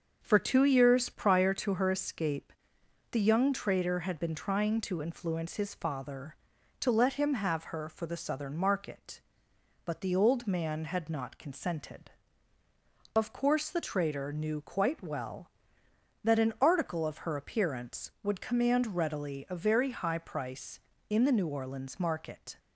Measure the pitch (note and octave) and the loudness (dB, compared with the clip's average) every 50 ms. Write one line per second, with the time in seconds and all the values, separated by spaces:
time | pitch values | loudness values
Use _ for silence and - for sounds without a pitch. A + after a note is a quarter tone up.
0 | _ _ _ _ _ - G#3+ G3+ - - - C4 C4+ C#4+ C4+ B3+ B3 A#3+ B3 B3+ | _ _ _ _ _ 2 2 4 4 4 4 4 6 6 6 6 8 6 6 4
1 | A#3+ - _ - - G#3 F#3 F#3 F#3 F#3+ G3 - - G#3 F#3+ E3 F#3+ F#3 F#3+ - | 2 -4 _ -2 2 4 4 6 4 2 0 0 -2 -2 0 0 2 0 0 -2
2 | - - - - E3 D3+ C#3+ C#3 - _ - _ _ _ _ _ _ _ _ _ | -4 -10 -6 -2 -2 -2 -2 -2 -6 _ -20 _ _ _ _ _ _ _ _ _
3 | _ _ - A#3 G3+ G#3 A3 A#3 B3+ C#4 C4 - - G#3 F#3+ F#3 E3+ F3 F3+ F3+ | _ _ -2 2 4 4 4 4 4 2 0 0 0 0 0 2 2 0 -2 -2
4 | D#3+ F#3 F3 D3+ F3 D#3+ D#3+ - - - G3 G3+ G#3 G#3+ A3 A3+ - - F#3+ D#3+ | -2 -4 -4 -2 -4 -4 -4 -4 -4 -2 0 0 0 0 0 -2 -2 -4 -4 -4
5 | D3+ E3 - - - E3+ D#3+ E3 E3 E3 - - G3+ - - _ - D#3+ C#3 C3+ | -4 -6 -8 -6 -4 -2 -2 -2 -4 -6 -4 -6 -6 -6 -6 _ -4 -4 -4 -4
6 | C3+ - C#3 C3+ C3 D#3 - _ _ _ _ _ _ _ _ _ - B3 A3 G#3+ | -6 -8 -10 -10 -10 -14 -16 _ _ _ _ _ _ _ _ _ 0 2 4 4
7 | A#3+ C4+ - - D4 D4 C#4+ G#3+ G3+ F#3 E3 D#3+ - - - D#3 D3+ D#3 - - | 4 2 2 0 0 0 0 0 0 0 0 0 -2 -6 -6 -6 -6 -6 -6 -8
8 | E3+ D3+ E3+ E3 - - C#3 C3+ C#3+ C3+ D3 E3 F#3 G3 G3+ F#3+ - - A#2+ _ | -6 -6 -6 -8 -4 -6 -4 -4 -4 -6 -4 0 2 2 0 0 -2 -12 -14 _
9 | _ - - - _ _ _ _ _ _ _ _ _ _ _ _ _ - D#3+ - | _ -20 -20 -20 _ _ _ _ _ _ _ _ _ _ _ _ _ -6 -6 -4
10 | - F#3 F3+ F#3 G3+ A#3 C4+ A#3+ B3 G3+ F#3 F3 D#3+ D#3 D#3 D#3 D#3+ D3+ F3+ F3+ | -2 0 2 4 4 4 4 2 0 -2 -2 0 -2 -2 -2 -4 -4 -4 -4 -4
11 | D#3 D3 D3+ C#3 B2+ A2+ - _ - C#3+ C3 - - F#3 E3+ D3+ - - - - | -4 -4 -6 -6 -6 -8 -10 _ -12 -12 -12 -4 -4 -4 -4 -4 -6 -12 -16 -16
12 | - - - _ _ _ _ _ _ _ _ _ _ _ _ _ _ _ _ _ | -16 -20 -20 _ _ _ _ _ _ _ _ _ _ _ _ _ _ _ _ _
13 | _ _ _ A3 A3 - - - - C#4 D4+ D4+ - - - E4+ - - - F#3+ | _ _ _ 0 0 0 -6 0 2 2 4 2 0 -2 -4 -4 -4 -2 0 0
14 | E3+ D#3 C#3 C#3+ C#3 C#3+ D3 D3+ D#3 D#3 D3+ D3+ - - - G3+ G3 B3 E4 - | 0 0 0 -2 -4 -4 -4 -4 -2 -2 -4 -4 -6 -6 0 0 0 0 0 -4
15 | - D#3+ D3 C3 A#2 A2 G2+ A2 F3 _ _ _ _ _ _ _ _ _ _ _ | -6 -6 -4 -4 -4 -6 -8 -12 -14 _ _ _ _ _ _ _ _ _ _ _
16 | _ _ _ _ - G#3+ A3+ G#3+ A3+ A3+ A3 - C4 D#4+ F4+ F4 - - - E3 | _ _ _ _ 2 2 4 4 4 0 2 4 4 4 6 4 0 -2 -4 -2
17 | D#3+ D#3 D3+ - - E3+ D3+ C#3+ - - - A#3 G3+ D#3 C3+ A#2+ B2 B2 - - | -2 -4 -4 -6 -6 -4 -4 -4 -6 -4 -2 0 0 0 -2 -4 -8 -10 -10 -12
18 | - - _ _ - G3 G3+ - - - A#3+ A#3+ A#3+ A#3+ B3 B3 B3 A3+ F3+ F3 | -12 -14 _ _ -4 -4 -4 -4 -4 -2 0 2 2 4 4 2 0 0 0 0
19 | E3 D3+ D3+ D3 D3 C#3+ C#3 C#3 C3+ - F#3 E3+ E3+ G#3+ A3 A#3 C4+ C4+ A#3 - | 0 0 -2 -4 -6 -6 -6 -8 -6 -6 -8 0 2 2 4 4 2 0 -2 -4
20 | - E3 E3 E3 - - - D3+ C3 C3 C3 - - - - - _ _ _ _ | -2 -2 -2 -4 -6 -6 -6 -4 -4 -4 -8 -10 -12 -16 -16 -18 _ _ _ _
21 | _ _ G#3+ A3 B3 C#4+ C4 G#3+ F3+ D#3 C#3 C#3 C3 C3 C3+ C3+ C3 C3+ - - | _ _ 2 4 4 4 4 2 2 0 -2 -4 -4 -4 -6 -6 -8 -8 -4 -2
22 | F3+ E3+ D#3+ D#3 - - - _ _ - - _ _ _ _ | 0 0 0 -2 -4 -12 -14 _ _ -16 -16 _ _ _ _